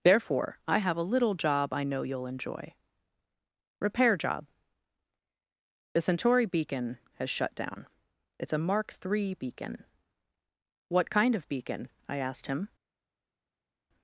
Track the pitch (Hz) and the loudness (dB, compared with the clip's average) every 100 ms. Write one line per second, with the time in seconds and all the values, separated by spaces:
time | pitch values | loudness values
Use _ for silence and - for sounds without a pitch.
0 | 175 220 - 127 - - - 196 190 165 | 8 6 4 -2 -2 -6 -2 0 2 0
1 | 175 254 233 190 156 143 143 143 143 135 | 0 2 2 2 0 2 0 -2 -2 -2
2 | 135 131 127 131 - - - _ _ _ | -4 -4 -6 -6 -6 -8 -10 _ _ _
3 | _ _ _ _ _ _ _ _ 202 - | _ _ _ _ _ _ _ _ -2 4
4 | 247 190 131 - 147 _ _ _ _ _ | 4 4 0 -4 -6 _ _ _ _ _
5 | _ _ _ _ _ _ _ _ _ 170 | _ _ _ _ _ _ _ _ _ -2
6 | 165 175 240 247 226 170 151 131 120 120 | 0 2 4 4 2 0 -2 -4 -4 -8
7 | _ _ 131 - - - - - - _ | _ _ -6 -2 -4 -4 -8 -8 -16 _
8 | _ _ _ _ - 156 170 208 214 - | _ _ _ _ -2 -2 2 0 -2 -8
9 | 185 214 202 185 131 - - - - _ | -2 0 0 -4 -8 -6 -10 -10 -14 _
10 | _ _ _ _ _ _ _ _ _ 180 | _ _ _ _ _ _ _ _ _ 0
11 | - 208 240 214 - 135 - 113 127 _ | 2 2 4 2 -2 -6 -4 -6 -8 _
12 | - 139 131 131 - 139 208 _ _ _ | -6 -4 -4 -4 -4 -4 -4 _ _ _
13 | _ _ _ _ _ _ _ _ _ _ | _ _ _ _ _ _ _ _ _ _